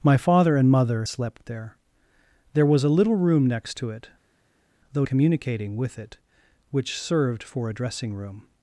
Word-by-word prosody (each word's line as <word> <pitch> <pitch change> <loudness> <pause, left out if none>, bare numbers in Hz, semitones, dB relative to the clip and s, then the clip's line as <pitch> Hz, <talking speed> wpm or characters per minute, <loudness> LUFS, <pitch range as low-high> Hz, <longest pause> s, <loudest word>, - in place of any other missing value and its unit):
My 140 -3 +6
father 175 0 +4
and 130 -1 +5
mother 120 -4 +2
slept 115 +1 -7
there: 110 -2 -12 0.8
there 150 -1 +4
was 145 -1 +4
a 145 +1 +3
little 215 +4 +4
room 165 -6 +3
next 120 -3 -3
to 125 -4 -7
it, 110 +1 -13 0.9
though 140 -2 0
communicating 130 -7 0
with 125 -1 -6
it, 110 - -16 0.6
which 135 -3 -3
served 135 -9 -2
for 120 -3 -7
a 110 - -7
dressing 120 -2 -6
room. 100 +2 -13
130 Hz, 165 wpm, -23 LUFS, 115-145 Hz, 0.9 s, My